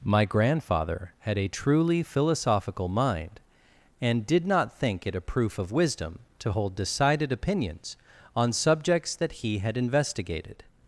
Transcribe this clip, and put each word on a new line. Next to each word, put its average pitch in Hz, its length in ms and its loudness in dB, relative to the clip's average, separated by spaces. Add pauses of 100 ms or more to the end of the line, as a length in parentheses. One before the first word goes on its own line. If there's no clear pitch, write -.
"My 104 220 4
grandfather 92 920 0
had 104 180 -2
a 98 100 0
truly 165 540 2
philosophical 123 880 0
mind, 92 520 -2 (600)
and 117 240 0
did 170 200 2
not 185 340 0
think 101 260 -2
it 95 100 -4
a 90 60 -4
proof - 380 -2
of 92 120 -6
wisdom 120 480 -2 (200)
to 113 120 -4
hold 98 260 -2
decided 143 580 0
opinions 127 640 -4 (380)
on 120 180 2
subjects 160 640 2
that 165 160 -2
he 107 260 -2
had 110 180 -2
investigated. 120 840 -2 (240)